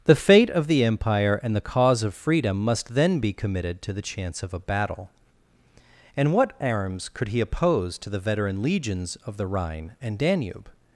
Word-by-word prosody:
The 160 Hz, -, +9 dB
fate 205 Hz, -, +8 dB
of 170 Hz, -3 st, 0 dB
the 150 Hz, -5 st, +4 dB
empire 105 Hz, -2 st, +1 dB
and 115 Hz, -3 st, -2 dB
the 105 Hz, -, 0 dB
cause 125 Hz, +2 st, +3 dB
of 105 Hz, -3 st, -3 dB
freedom 155 Hz, -11 st, 0 dB
must 115 Hz, +3 st, -2 dB
then 165 Hz, +4 st, +3 dB
be 110 Hz, -5 st, -2 dB
committed 90 Hz, -2 st, -5 dB
to 105 Hz, -, -6 dB
the 105 Hz, -, -7 dB
chance 90 Hz, -4 st, -7 dB
of 95 Hz, -, -9 dB
a 90 Hz, -, -7 dB
battle; 95 Hz, 0 st, -4 dB, 1.1 s
and 145 Hz, +3 st, +3 dB
what 260 Hz, +5 st, +3 dB
arms 100 Hz, -8 st, -3 dB
could -, -, -6 dB
he 120 Hz, +4 st, -2 dB
oppose 110 Hz, -, 0 dB
to -, -, -11 dB
the 100 Hz, 0 st, -5 dB
veteran 100 Hz, 0 st, -2 dB
legions 105 Hz, -, -2 dB
of 105 Hz, -3 st, -10 dB
the 105 Hz, -, -4 dB
Rhine 85 Hz, -4 st, -6 dB
and 110 Hz, -4 st, -6 dB
Danube? 165 Hz, -, -2 dB
105 Hz, 190 wpm, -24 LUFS, 95-135 Hz, 1.1 s, The